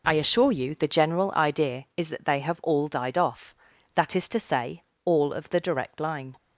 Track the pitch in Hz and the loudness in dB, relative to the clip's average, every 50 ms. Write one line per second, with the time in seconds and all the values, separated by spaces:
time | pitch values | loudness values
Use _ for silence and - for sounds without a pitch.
0 | - 165 160 156 147 - - 233 262 285 220 135 127 135 156 _ 156 147 - 165 | 2 2 0 2 2 2 4 4 4 4 2 0 -2 -4 -2 _ -2 0 4 2
1 | 156 156 165 175 190 196 - - 156 147 147 - 156 135 123 131 135 _ _ - | 2 2 2 0 -2 0 0 0 0 2 2 0 0 0 -2 -8 -12 _ _ -6
2 | 165 156 160 - - - 143 139 139 160 170 - - - 156 143 147 151 - 135 | -6 -6 -6 -4 -2 0 0 0 0 -4 -4 -2 0 0 2 2 0 0 -4 -4
3 | 120 131 131 175 175 131 117 - - - _ _ _ _ _ _ _ _ _ - | -4 -2 0 0 0 0 -2 -8 -20 -20 _ _ _ _ _ _ _ _ _ 0
4 | 160 - - 185 - - - 226 - - 156 127 120 131 165 175 _ _ _ _ | 0 2 -2 -4 -2 -2 -4 -4 -2 0 -2 -2 -2 -4 -10 -14 _ _ _ _
5 | _ 180 170 151 147 143 - - 151 - - 175 170 185 160 131 120 - _ - | _ 2 4 4 2 2 -2 -6 -6 -2 -2 -2 0 0 -2 -2 -4 -6 _ -6
6 | 156 156 156 143 135 131 127 _ _ _ _ | -6 -4 -4 -6 -10 -12 -16 _ _ _ _